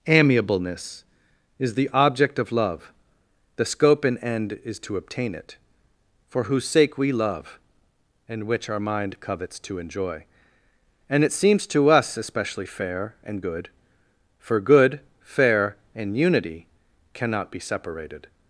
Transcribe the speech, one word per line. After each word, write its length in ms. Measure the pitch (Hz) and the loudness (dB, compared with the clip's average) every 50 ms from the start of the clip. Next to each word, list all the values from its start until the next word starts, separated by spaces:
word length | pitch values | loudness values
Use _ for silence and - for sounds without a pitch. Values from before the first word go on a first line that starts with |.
| _ | _
Amiableness 960 | 160 160 160 151 143 127 120 104 98 104 92 90 90 87 - - - - - _ _ _ _ _ _ _ _ _ _ _ _ | 4 4 6 6 6 4 4 2 2 -2 -2 -2 -4 -8 -8 -12 -16 -16 -18 _ _ _ _ _ _ _ _ _ _ _ _
is 160 | 131 123 104 | -6 -4 -2
the 120 | 131 139 139 - | -2 -4 0 2
object 460 | 131 143 143 127 127 143 131 - - | 4 4 4 4 2 0 0 2 -4
of 120 | 117 - | -4 -2
love, 400 | 117 117 110 95 85 - - - _ _ _ _ _ _ _ _ _ _ _ _ _ | 0 -2 0 -2 -4 -8 -12 -20 _ _ _ _ _ _ _ _ _ _ _ _ _
the 80 | - 117 | -4 -4
scope 380 | - - _ 151 147 147 147 143 | -4 0 _ 4 4 4 4 2
and 140 | 131 123 120 - | -2 -2 -2 -4
end 340 | 120 117 110 107 101 104 101 - | -4 -4 -4 -4 -6 -8 -10 -10
is 160 | 117 104 - | -12 -12 -12
to 180 | - - 104 | -10 -8 -8
obtain 380 | 92 - _ - - 127 113 85 | -8 -8 _ -8 -6 -6 -6 -6
it, 220 | 78 - - - _ _ _ _ _ _ _ _ _ _ _ _ _ _ | -10 -14 -18 -20 _ _ _ _ _ _ _ _ _ _ _ _ _ _
for 180 | _ - 127 117 | _ -4 -4 -2
whose 220 | 98 135 131 117 | 0 -2 -2 -2
sake 300 | - - 160 151 135 - | 2 4 4 4 4 2
we 140 | - 139 139 | -4 -2 -2
love, 480 | 131 113 110 107 92 78 73 - - _ _ _ _ _ _ _ _ _ _ _ _ _ _ | 0 -2 -2 -2 -4 -6 -12 -16 -20 _ _ _ _ _ _ _ _ _ _ _ _ _ _
and 180 | - 113 110 104 | -12 -10 -8 -4
which 220 | 107 117 110 - | -4 -4 -4 -4
our 120 | - 107 104 | -6 -6 -4
mind 400 | 104 104 107 104 101 98 95 _ | -4 -4 -2 -4 -4 -6 -8 _
covets 400 | - - 98 85 90 - - - | -8 -8 -8 -8 -8 -12 -14 -18
to 180 | - - 98 | -12 -10 -10
enjoy. 480 | 90 85 82 78 101 95 90 82 78 76 _ _ _ _ _ _ _ _ _ _ _ _ _ _ _ _ | -10 -10 -10 -6 -6 -6 -6 -6 -10 -12 _ _ _ _ _ _ _ _ _ _ _ _ _ _ _ _
And 160 | _ 135 147 151 | _ 0 2 2
it 100 | - - | 0 0
seems 340 | - - 202 208 190 - | 2 4 4 4 4 0
to 240 | - - 151 139 147 | 0 0 4 6 6
us 260 | 160 143 123 - - | 6 6 4 2 -8
especially 480 | 113 110 - _ 110 101 - - - 95 | -10 -10 -6 _ -6 -6 -6 -8 -10 -10
fair 500 | - - - 101 90 90 92 101 113 _ _ _ | -10 -8 -8 -6 -6 -4 -6 -6 -8 _ _ _
and 200 | - 107 98 | -10 -10 -8
good; 300 | 90 92 82 82 87 - _ _ _ _ _ _ _ _ _ _ _ _ _ _ | -6 -6 -8 -8 -10 -12 _ _ _ _ _ _ _ _ _ _ _ _ _ _
for 220 | _ - 117 107 | _ -2 -2 0
good, 400 | 98 123 143 143 131 127 139 143 _ _ _ _ | 6 6 8 8 8 4 2 -4 _ _ _ _
fair, 540 | _ - - - 135 120 110 104 101 104 - _ _ _ _ | _ -8 0 2 4 4 4 4 2 0 -4 _ _ _ _
and 200 | 113 110 101 104 | -8 -8 -4 -2
unity, 540 | 123 160 180 170 120 85 85 80 82 - _ _ _ _ _ _ _ _ _ _ | 0 2 2 2 0 0 -4 -12 -14 -20 _ _ _ _ _ _ _ _ _ _
cannot 360 | - 127 117 110 104 92 - | -6 -4 -4 -2 -4 -6 -8
be 100 | - 90 | -12 -14
separated. 680 | - - 107 95 - 90 82 80 80 76 73 73 - _ _ _ _ | -8 -6 -8 -6 -6 -10 -10 -10 -12 -12 -14 -18 -20 _ _ _ _